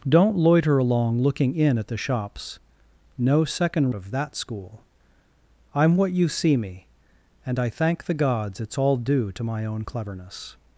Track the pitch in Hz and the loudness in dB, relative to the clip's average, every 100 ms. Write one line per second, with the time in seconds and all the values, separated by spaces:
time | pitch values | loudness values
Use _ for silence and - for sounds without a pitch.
0 | 135 160 208 196 165 170 156 139 127 120 | 4 4 4 4 4 4 4 2 2 2
1 | 117 117 131 135 131 165 151 117 104 110 | 2 2 0 2 0 2 2 2 -2 -6
2 | - 120 104 - - - _ _ _ _ | -4 -4 -4 -12 -16 -16 _ _ _ _
3 | _ - 123 147 156 - 170 165 135 107 | _ -2 2 2 2 -2 -2 0 -2 -2
4 | 95 127 147 - - 107 92 104 _ _ | -6 -6 -6 -8 -10 -10 -12 -20 _ _
5 | _ _ _ _ _ _ _ 143 160 175 | _ _ _ _ _ _ _ 2 4 4
6 | 196 180 170 - 165 135 101 92 _ _ | 2 2 0 2 2 2 0 -12 _ _
7 | _ _ _ _ - 123 120 - 160 170 | _ _ _ _ -4 -2 -2 -2 -2 -2
8 | - 156 143 117 104 95 110 - 135 135 | -4 -2 0 0 -4 -8 -8 -2 0 0
9 | 120 139 104 - 113 110 110 110 107 120 | 0 0 0 -4 -4 -4 -4 -6 -6 -8
10 | 101 95 90 - - - _ | -8 -10 -14 -16 -18 -20 _